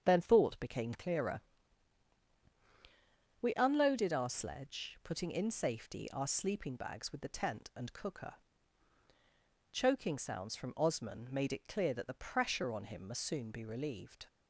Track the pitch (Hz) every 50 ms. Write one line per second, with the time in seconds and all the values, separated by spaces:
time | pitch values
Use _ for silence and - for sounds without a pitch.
0 | _ 190 180 175 - - 233 220 151 - - - - - - 120 113 117 117 -
1 | - 180 170 160 123 98 - - - _ _ _ _ _ _ _ _ _ _ _
2 | _ _ _ _ _ _ _ _ _ - _ _ _ - - - - - - _
3 | _ _ _ _ _ _ _ _ - 240 - - 247 269 285 294 294 277 277 233
4 | 214 175 160 135 123 123 - - - 87 76 131 139 - - - - - - -
5 | _ - 160 - - 175 - 170 196 226 - - - 139 117 110 - - - 101
6 | 107 - - 131 135 135 - - - 190 208 208 - 151 127 120 - - - 110
7 | - - - 143 - - - - - 165 113 104 - - _ - 123 120 _ -
8 | - 123 - - - - - - _ _ _ _ _ _ _ _ _ _ _ _
9 | _ - _ _ _ _ _ _ _ _ _ _ _ _ - - - 254 277 -
10 | - 185 147 131 - - 113 92 95 110 - - - 123 - - 151 165 156 -
11 | 123 104 90 104 117 127 135 139 139 131 135 - _ - - 214 185 151 120 -
12 | - - 139 _ - - - 254 247 - - - 190 123 113 104 95 98 107 85
13 | 95 95 120 - - - 175 143 117 110 107 113 113 110 113 123 147 151 120 92
14 | - - - _ - - _ _ _